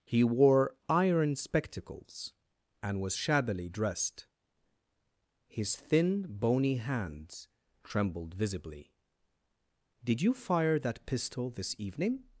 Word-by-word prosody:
He 120 0 +4
wore 135 +3 +6
iron 165 -3 +4
spectacles 135 - -5 0.5
and 100 -1 -3
was 95 0 -2
shabbily 110 - 0
dressed. 105 +4 -3 1.2
His 105 -1 -2
thin 180 +5 +2
bony 125 +6 +1
hands 100 - -6 0.4
trembled 85 -5 -3
visibly. 90 -7 -6 1.1
"Did 115 -1 0
you 230 +7 +4
fire 170 -11 +1
that 120 -3 -5
pistol 125 -1 -3
this 95 -6 -5
evening?" 185 - -3
120 Hz, 100 wpm, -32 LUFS, 100-150 Hz, 1.2 s, wore